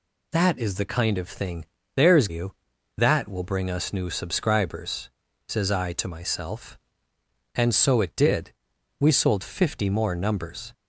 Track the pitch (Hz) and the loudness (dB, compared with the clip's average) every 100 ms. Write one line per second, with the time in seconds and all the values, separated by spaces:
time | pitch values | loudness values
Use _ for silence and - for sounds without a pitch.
0 | _ _ _ 165 180 151 107 92 98 - | _ _ _ 4 4 2 -2 -2 -2 0
1 | 110 98 87 - 95 85 - _ _ - | 0 0 -4 -6 -6 -6 -10 _ _ 2
2 | 160 170 98 82 95 _ _ _ _ - | 6 6 4 -4 -8 _ _ _ _ 0
3 | 120 147 101 92 90 95 92 90 - 98 | 2 2 -2 -6 -2 -2 0 -2 -2 -4
4 | 90 - 87 - 113 107 90 82 85 - | -4 -6 -6 -2 2 2 0 -4 -8 -10
5 | - _ _ _ - 113 98 98 90 85 | -12 _ _ _ -6 -2 0 0 -2 -4
6 | 95 82 87 - 82 110 - - _ _ | -6 -8 -8 -6 -6 -8 -10 -20 _ _
7 | _ _ _ _ _ - 120 113 - 123 | _ _ _ _ _ 0 2 2 2 2
8 | 95 - 147 90 82 _ _ _ _ _ | 0 2 2 2 -4 _ _ _ _ _
9 | 147 147 143 101 - - 180 - 98 104 | 2 4 2 2 -2 -2 -2 0 0 2
10 | 107 87 101 101 82 - - - | 0 0 0 -2 -4 -10 -14 -18